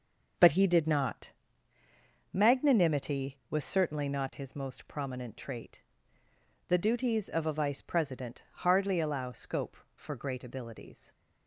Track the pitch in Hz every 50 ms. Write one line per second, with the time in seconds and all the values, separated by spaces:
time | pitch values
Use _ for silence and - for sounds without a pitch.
0 | _ _ _ _ _ _ _ _ - 165 147 185 196 180 175 170 147 160 156 147
1 | 135 117 - _ - - _ _ _ _ _ _ _ _ _ _ _ _ _ _
2 | _ _ _ _ _ _ - 180 202 226 262 254 285 294 254 208 175 160 156 143
3 | - - 143 139 135 139 - _ _ _ - 151 - - - 190 185 - 151 147
4 | 143 139 139 139 135 135 - - 139 - - 143 139 131 - - - - - 151
5 | 139 135 127 127 127 117 - - - - 127 117 - - - - _ _ _ _
6 | _ _ _ _ _ _ _ _ _ _ _ _ _ _ 180 175 180 214 240 233
7 | 254 240 226 220 196 - - 165 151 160 147 151 151 143 139 - - - - 175
8 | 156 - 135 - 131 117 127 - - _ _ - - 180 180 196 190 196 190 170
9 | 160 151 147 135 127 127 117 - - - - 151 127 - - - _ _ _ _
10 | - - 143 117 - 139 127 127 - 127 123 131 120 117 113 - - 123 135 -
11 | - - _ _ _ _ _ _ _